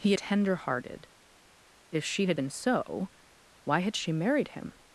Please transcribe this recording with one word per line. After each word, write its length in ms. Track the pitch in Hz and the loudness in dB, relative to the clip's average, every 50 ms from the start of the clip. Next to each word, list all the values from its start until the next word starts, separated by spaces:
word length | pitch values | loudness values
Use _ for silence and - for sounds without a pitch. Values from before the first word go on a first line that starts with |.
He 120 | - 202 | 6 4
tender 420 | 196 190 - - 202 208 202 196 185 | 4 4 2 0 2 2 4 2 0
hearted. 540 | - - 139 131 127 - - - - - - - - - - - - - - - - - - - - - - | 0 0 -2 -4 -4 -4 -8 -14 -16 -16 -20 -20 -20 -20 -20 -20 -20 -20 -20 -20 -20 -20 -20 -20 -20 -16 -4
If 140 | - 156 147 | -4 -4 -2
she 220 | - - - 196 | -2 0 0 2
had 120 | 185 170 | 2 2
been 160 | - 135 135 | 0 0 -4
so, 580 | - - - 247 247 160 - - 78 98 190 - - - - - - - - - - - - | -4 -2 0 2 2 2 0 -2 -4 -4 -6 -6 -8 -20 -20 -20 -20 -20 -20 -20 -20 -8 0
why 140 | 139 147 | 2 2
had 180 | 165 180 214 - | 2 2 0 -2
she 160 | - - 180 | -2 -2 -2
married 360 | 160 160 165 220 294 285 - - - | -2 0 2 2 2 2 0 -2 -6
him? 160 | - - - - - - - | -12 -12 -12 -14 -16 -20 -20